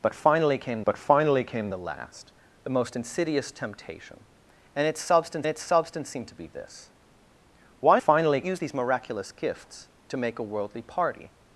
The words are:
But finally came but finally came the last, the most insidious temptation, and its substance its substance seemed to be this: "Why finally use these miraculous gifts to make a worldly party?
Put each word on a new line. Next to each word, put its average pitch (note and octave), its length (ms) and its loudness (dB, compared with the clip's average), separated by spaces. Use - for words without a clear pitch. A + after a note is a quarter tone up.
But - 140 0
finally D3+ 420 4
came A2+ 260 -6
but G#2 140 2
finally C#3+ 440 4
came G#2+ 280 -4
the F#2+ 80 -6
last, D2+ 540 -12
the C3 60 -6
most B2+ 260 -2
insidious D3 560 -4
temptation, - 720 -14
and D3 120 0
its D#3 160 -4
substance D#3+ 460 2
its D#3 160 -4
substance E3 460 0
seemed A#2+ 200 -8
to - 60 -20
be E2+ 140 -14
this: - 420 -16
"Why E3+ 200 8
finally D#3 460 4
use F#3 160 -4
these C#3+ 160 -6
miraculous B2 580 -2
gifts - 560 -8
to C#3 100 -6
make A#2+ 220 -4
a A#2 40 -4
worldly G#2 380 -6
party? C#3+ 500 -4